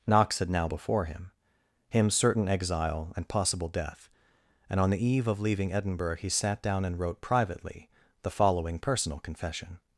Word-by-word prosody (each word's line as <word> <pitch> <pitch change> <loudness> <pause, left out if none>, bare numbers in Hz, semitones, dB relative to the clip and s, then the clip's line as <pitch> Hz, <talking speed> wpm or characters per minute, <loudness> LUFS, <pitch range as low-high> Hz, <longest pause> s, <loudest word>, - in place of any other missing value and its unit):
Knox 110 -1 +6
had 95 - -2
now 85 -2 +1
before 85 +5 -1
him 90 +4 -11 0.6
him 110 -2 +4
certain 110 0 +4
exile 85 -4 -1
and 85 - -6
possible 95 -4 +1
death, 80 - -7 0.6
and 95 - -1
on 95 0 +4
the 115 +4 +1
eve 130 -1 +2
of 105 -2 0
leaving 100 -3 0
Edinburgh 90 -4 -2
he 95 +2 -7
sat 100 +3 +1
down 95 -2 -1
and 90 -1 -4
wrote 85 -1 -4
privately 115 -8 -1 0.3
the - - -4
following 85 -5 +2
personal 85 - -1
confession. 85 +2 -8
95 Hz, 170 wpm, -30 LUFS, 85-105 Hz, 0.6 s, Knox